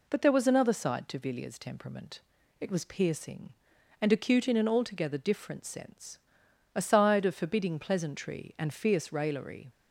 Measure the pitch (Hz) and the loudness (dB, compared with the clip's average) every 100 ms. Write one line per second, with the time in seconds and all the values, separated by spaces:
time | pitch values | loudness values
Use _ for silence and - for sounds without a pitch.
0 | _ 294 302 269 254 262 240 214 143 123 | _ 2 4 6 4 4 4 2 0 -2
1 | - 139 135 123 131 120 123 123 131 127 | -6 -8 -6 -6 -8 -10 -12 -10 -10 -12
2 | - - _ _ _ _ - 180 - - | -14 -18 _ _ _ _ -4 -4 -4 0
3 | 180 151 - - - - _ _ _ _ | 0 0 -8 -14 -16 -20 _ _ _ _
4 | 214 - - 247 254 233 220 233 233 185 | 2 2 4 2 4 2 2 0 0 -4
5 | 156 143 202 208 - 147 - - - - | -4 -2 -2 -2 -4 -12 -10 -12 -14 -18
6 | - - _ _ _ _ _ - - 214 | -20 -20 _ _ _ _ _ -6 4 6
7 | 208 208 190 - 160 214 185 156 - 190 | 8 4 2 -2 -2 0 0 -4 -2 -2
8 | 160 - - 147 - - 156 - 220 185 | -2 -8 -10 -10 -12 -6 -6 0 2 2
9 | - 151 151 139 - - 131 _ _ | 0 -4 -2 -4 -8 -14 -16 _ _